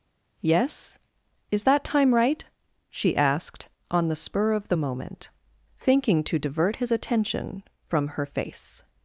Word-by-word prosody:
"Yes, 170 - 0 0.5
is 210 0 -1
that 280 +2 +4
time 275 -4 +4
right?" 245 +6 +2 0.5
she - - 0
asked 145 +3 0 0.2
on 170 -1 +2
the 160 - 0
spur 210 +7 +1
of 215 -1 -2
the 180 - +2
moment, 135 -6 -5 0.5
thinking 260 - +3
to 160 - 0
divert 160 +8 0
his 245 -2 -3
attention 220 -4 -1 0.2
from 150 -3 -1
her 145 - -1
face. 140 - -8
195 Hz, 140 wpm, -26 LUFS, 155-240 Hz, 0.5 s, that